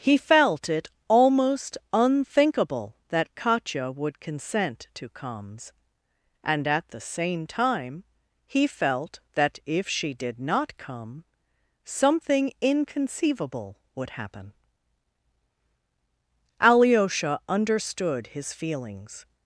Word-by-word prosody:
He 280 Hz, +1 st, +6 dB
felt 290 Hz, -, +5 dB
it 160 Hz, -1 st, -3 dB, 0.2 s
almost 265 Hz, +3 st, +4 dB, 0.2 s
unthinkable 235 Hz, -, +2 dB
that 165 Hz, -1 st, -1 dB
Katya 230 Hz, -, -1 dB
would 145 Hz, +2 st, -6 dB
consent 160 Hz, -, -5 dB
to 125 Hz, -, -12 dB
comes, 110 Hz, -3 st, -13 dB, 0.7 s
and 150 Hz, -1 st, -1 dB
at 150 Hz, +3 st, 0 dB
the -, -, -15 dB
same 170 Hz, -1 st, -4 dB
time 185 Hz, -, -2 dB, 0.4 s
he 275 Hz, +1 st, +2 dB
felt 150 Hz, -, -3 dB, 0.2 s
that 145 Hz, 0 st, +1 dB
if 175 Hz, +6 st, -2 dB
she 150 Hz, -5 st, -2 dB
did 120 Hz, -1 st, -7 dB
not 195 Hz, -, -2 dB
come, 125 Hz, +3 st, -14 dB, 0.6 s
something 275 Hz, -2 st, +2 dB
inconceivable 265 Hz, -, -2 dB, 0.2 s
would 130 Hz, -1 st, -8 dB
happen. 100 Hz, -3 st, -13 dB, 2.1 s
Alyosha 230 Hz, -10 st, +5 dB
understood 190 Hz, -, -1 dB
his 145 Hz, +5 st, -9 dB
feelings. 120 Hz, -10 st, -9 dB
165 Hz, 100 wpm, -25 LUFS, -, 2.1 s, He